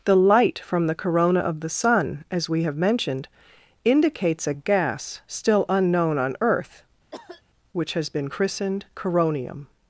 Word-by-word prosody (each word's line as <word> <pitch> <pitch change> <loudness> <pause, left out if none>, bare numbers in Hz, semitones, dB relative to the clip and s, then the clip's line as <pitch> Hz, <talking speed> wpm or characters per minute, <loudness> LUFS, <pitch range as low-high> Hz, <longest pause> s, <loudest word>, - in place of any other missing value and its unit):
The 195 - +5
light 200 +5 +6
from 170 -2 -1
the 160 - -1
corona 175 0 +2
of 160 -3 -4
the 160 +1 -6
sun, 200 -7 +1
as 175 -3 -2
we 165 0 0
have 155 -4 -2
mentioned 165 - -1 0.6
indicates 235 - +2
a 145 - -1
gas 190 +8 -1
still 210 -3 +1
unknown 175 -5 +2
on 130 0 -2
earth, 230 +1 -1 0.9
which 165 -4 -4
has 160 -4 -3
been 145 -2 -4
christened 195 +5 -3
Coronium. 155 -6 -2
175 Hz, 145 wpm, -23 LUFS, 155-195 Hz, 0.9 s, light